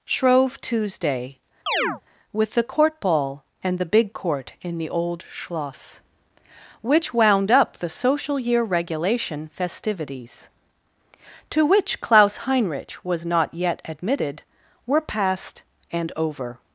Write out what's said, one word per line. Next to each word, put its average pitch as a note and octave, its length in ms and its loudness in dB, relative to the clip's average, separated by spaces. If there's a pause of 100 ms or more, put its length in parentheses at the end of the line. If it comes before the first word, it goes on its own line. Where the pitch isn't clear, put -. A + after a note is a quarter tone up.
Shrove B3+ 540 2
Tuesday, D3+ 760 -2 (960)
with G#3+ 220 0
the A#3 100 2
Court D#4 360 0
Ball D3 440 0 (200)
and F#3 140 0
the F3 140 -2
big G#3+ 220 4
Court D3 480 -4
in E3+ 160 -6
the D#3+ 100 -4
Old E3+ 400 -2
Schloss, - 720 -8 (800)
which C#4+ 320 2
wound G3+ 360 4
up B3+ 280 4
the E3+ 120 -4
social C#4 500 0
year A#3+ 240 0
regulation E3+ 920 -2
festivities, D#3 960 -6 (1000)
to D#4 160 4
which F#4+ 340 2
Klaus G#3 380 4
Heinrich A3 560 -2 (100)
was E3+ 220 -2
not E3+ 280 0
yet E3+ 320 -2
admitted D#3+ 580 -4 (420)
were D4 160 2
past F#3+ 600 -4 (280)
and E3+ 240 -2
over. C#3+ 440 -4 (140)